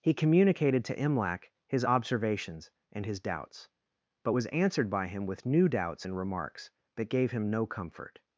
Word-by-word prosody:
He 160 - +4
communicated 155 -5 +5
to - - -4
Imlac 125 -11 -1 0.2
his 130 -2 0
observations 115 -9 0 0.2
and 105 -1 -6
his 105 -3 -5
doubts, - - -8 0.5
but - - +1
was 125 -3 +1
answered 155 - +1
by 95 -2 -1
him 100 +1 -6
with 95 +5 -8
new 165 +8 +5
doubts 90 - -3
and 95 0 -6
remarks 95 -1 -6 0.2
that 110 -1 -5
gave 130 -2 +2
him 105 -4 -2
no 110 +1 0
comfort. 95 -7 -11
115 Hz, 170 wpm, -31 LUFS, 95-135 Hz, 0.5 s, communicated